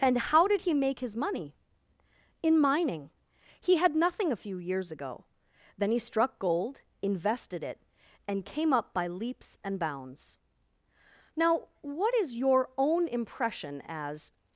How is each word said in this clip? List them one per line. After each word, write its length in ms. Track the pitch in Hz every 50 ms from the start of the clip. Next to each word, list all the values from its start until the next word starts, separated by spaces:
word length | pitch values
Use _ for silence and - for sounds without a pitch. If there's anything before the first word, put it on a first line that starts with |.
"And 160 | 269 262 254
how 300 | 240 - - - 320 359
did 140 | 392 415 359
he 120 | - 370 311
make 240 | 285 269 269 269
his 180 | - 254 226 202
money?" 400 | 226 269 392 392 233 160 143 _ _ _ _ _ _ _ _ _ _ _ _ _ _ _ _ _ _
"In 160 | - 320 320
mining. 540 | 320 285 277 277 330 359 269 170 156 185 - _ _ _ _ _ _ _ - - _
He 160 | - - 370
had 200 | 302 349 349 285
nothing 360 | 311 330 359 - - 403 330
a 120 | 240 - -
few 140 | 208 190
years 340 | 180 175 175 185 190 185 175
ago. 340 | 160 - 143 131 117 - - _ _ _ _ _ _ _ _ - _
Then 140 | - 202 202
he 80 | 226 240
struck 400 | - - - 220 233 262 _ _
gold, 420 | - 175 170 170 185 254 277 - _ _ _ _ -
invested 600 | 196 202 175 160 202 233 247 - - 185 165 147
it, 160 | 131 - _ _ _ _ _ _ - - _ _
and 160 | - 202 196 185
came 300 | - - 302 320 320 277
up 220 | 233 - - _
by 120 | 185 175
leaps 520 | 175 175 185 220 247 254 _ - - - _ -
and 140 | 196 196
bounds." 640 | 185 170 156 143 135 131 131 131 - - - - _ _ _ _ _ _ _ _ _ _ _ _ _ _ _ _ _ _ _ _
"Now, 320 | 311 330 330 330 - - _ _ _
what 340 | - 285 285 302 381 466 508
is 180 | 466 381 269 240
your 380 | 233 262 269 262 262 254 - _ -
own 280 | 269 302 320 349 349
impression 760 | - - 247 226 - - - 262 226 - - - 143 143 139 -
as 480 | - 160 156 147 147 151 151 - - _ _ _ _ _